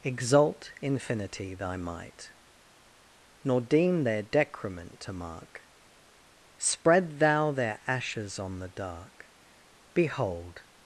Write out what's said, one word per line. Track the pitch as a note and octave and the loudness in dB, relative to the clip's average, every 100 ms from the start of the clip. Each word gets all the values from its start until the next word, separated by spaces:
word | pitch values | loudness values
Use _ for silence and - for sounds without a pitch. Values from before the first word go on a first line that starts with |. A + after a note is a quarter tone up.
Exalt, | C#3+ B2 A#2+ C#3+ D3 - - - | -4 -4 6 6 6 2 -14 -8
Infinity, | C#3 C3+ - A2+ G2 - F#2+ | -2 -2 -2 -4 -4 -8 -10
thy | F#2 F#2+ F#2 | -6 -6 -4
might, | F2 E2+ - - - - - - - - - - - - - - | -6 -10 -14 -18 -20 -20 -20 -20 -20 -20 -20 -20 -20 -20 -20 -8
Nor | C3+ B2+ | 0 0
deem | A#2 D3+ F3+ F3 | 4 4 4 2
their | B2 G#2+ | 2 -2
decrement | G#2 D3 D3 - G#2 F2 F2 - | 0 2 2 -4 -10 -10 -14 -16
to | - | -12
mark. | F#2 E2+ E2 - - - - - - - - - - - - | -10 -10 -12 -16 -20 -20 -20 -20 -20 -20 -20 -20 -20 -20 -6
Spread | - - E3 F3 F3 C#3+ | -4 2 6 6 4 2
thou | D3+ D3+ D3+ | 4 4 2
their | C#3 A2+ G#2+ | 2 0 -2
ashes | - B2+ - - G#2 - | -2 -2 -2 -6 -8 -8
on | F#2+ F#2 | -8 -8
the | F#2 | -10
dark: | - F#2+ E2+ F2+ - - - - - - - - | -8 -8 -10 -16 -20 -20 -20 -20 -20 -20 -20 -4
Behold! | - D#3 - G#2+ E2+ E2+ - - - | 0 0 0 -2 -4 -10 -16 -20 -20